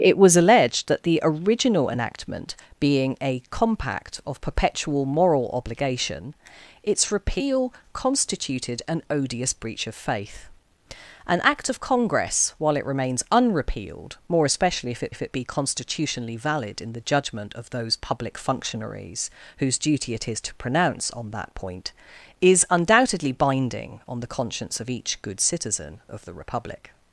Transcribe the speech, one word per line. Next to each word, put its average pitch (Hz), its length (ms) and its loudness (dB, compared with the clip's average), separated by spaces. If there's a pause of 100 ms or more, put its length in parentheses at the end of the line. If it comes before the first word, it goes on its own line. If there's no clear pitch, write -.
It 180 160 8
was 180 180 10
alleged 175 520 6
that - 160 0
the 165 180 2
original 175 680 2
enactment - 680 -6 (240)
being 135 420 4
a 131 300 -2
compact - 760 -2
of - 160 -8
perpetual - 640 0
moral 147 480 4
obligation, 123 800 -4 (480)
its - 300 0
repeal 262 600 0 (220)
constituted 143 920 -2
an 165 220 -2
odious 127 420 -2
breach - 340 -8
of 110 80 -10
faith. - 540 -6 (800)
An 175 160 0
act - 260 2
of 254 120 -4
Congress, 170 760 0
while 151 220 2
it - 80 -4
remains 131 440 0
unrepealed, 170 880 0 (100)
more 160 200 4
especially 139 440 0
if 120 120 -6
it - 100 -6
if - 120 -12
it 127 100 -6
be 127 140 -4
constitutionally 127 920 -4
valid 123 440 -4
in 113 120 -8
the 117 140 -10
judgment 117 480 -2
of - 160 -14
those 117 240 -4
public - 420 -6
functionaries 107 920 -6 (280)
whose 135 200 0
duty 135 360 0
it - 120 -6
is 113 140 -4
to - 140 -10
pronounce 151 580 0
on 110 180 -10
that 107 240 -10
point, 92 380 -8 (480)
is 185 300 6
undoubtedly 175 600 4
binding 127 800 0
on 123 100 -8
the 120 80 -6
conscience - 540 -6
of 117 100 -8
each - 320 -6
good 98 160 -8
citizen 80 680 -2
of - 160 -14
the 90 80 -14
Republic. 113 580 -10 (220)